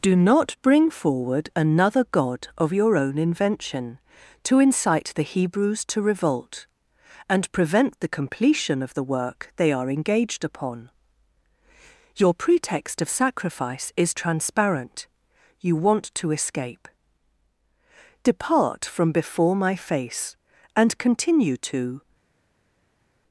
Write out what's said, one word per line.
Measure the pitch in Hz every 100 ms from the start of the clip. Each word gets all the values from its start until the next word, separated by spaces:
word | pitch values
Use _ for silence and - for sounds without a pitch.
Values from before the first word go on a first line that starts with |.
Do | 196
not | 185 180 285 - -
bring | 262 294 320
forward | - 156 131 127 131 -
another | - 156 156 196 262
god | 247 175 131 123 - -
of | 160
your | 190 220 180
own | 135 143
invention | 165 170 202 214 - 135 123 123 _ - - _
to | - 262
incite | 269 247 - 160 -
the | -
Hebrews | 151 185 180 202 202 214
to | - 220
revolt | 208 202 165 123 - - - _ _ _ _ - -
and | 190 185
prevent | - 160 202 277 -
the | 165
completion | - 139 - 262 302 - 135
of | 131
the | -
work | 131 131 123 - - -
they | 165
are | 135 127
engaged | 143 156 220 233 -
upon. | 156 - 131 117 117 _ _ _ _ _ _ _ _ _ - _ _
Your | - 185
pretext | 175 - 349 - 156 - -
of | 160
sacrifice | - 262 - 180 - 123 131 - -
is | 175
transparent: | - 170 160 - - 202 156 120 - - _ _ _ _ _
you | 180
want | 160 190 214 208
to | - 165
escape. | 151 - 156 123 - - _ _ _ _ _ _ _ _ _ _ _ - _
Depart | - - - 311 147 -
from | - - 165
before | 165 - - 165 196
my | 185
face, | 185 - 151 123 - - _ _ _ _ -
and | 226 -
continue | 247 233 - 330 180 123
to | - 135 123 131 _ _ _ _ _ _ _ _ _ _ _ _ _